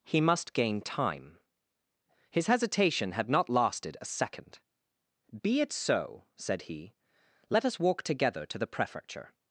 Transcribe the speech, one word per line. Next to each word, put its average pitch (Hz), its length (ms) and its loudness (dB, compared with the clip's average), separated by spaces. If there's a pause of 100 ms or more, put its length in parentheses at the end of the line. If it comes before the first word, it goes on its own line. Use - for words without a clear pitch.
He - 180 2
must 170 320 2
gain 107 280 0
time. 78 580 -4 (880)
His 165 180 0
hesitation 202 640 2
had 107 180 -2
not 151 200 2
lasted 117 500 0
a - 60 -14
second. - 540 -6 (840)
"Be 247 200 2
it 285 100 -2
so," - 540 -2 (100)
said - 280 -4
he, 80 300 -12 (560)
"let 220 160 4
us 247 140 -2
walk 180 240 2
together 127 420 0
to - 120 -12
the 95 100 -2
Prefecture." - 680 -6 (160)